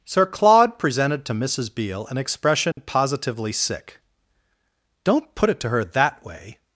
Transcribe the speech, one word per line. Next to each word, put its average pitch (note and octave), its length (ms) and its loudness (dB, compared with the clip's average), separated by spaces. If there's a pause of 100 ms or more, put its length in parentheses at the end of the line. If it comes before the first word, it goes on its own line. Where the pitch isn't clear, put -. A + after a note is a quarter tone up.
Sir F#3+ 200 2
Claude A3 540 4
presented C#3 460 -2
to A#2+ 80 -4
Missus A#2+ 360 -4
Beale G2 380 -6
an C3 100 -6
expression D3+ 640 -2
positively C3 680 -2
sick. - 480 -6 (1040)
"Don't C#4 320 0
put G#3+ 140 2
it F#3+ 120 -4
to A#2+ 80 -4
her A2+ 160 0
THAT C3 400 0
way!" E2+ 320 -18 (180)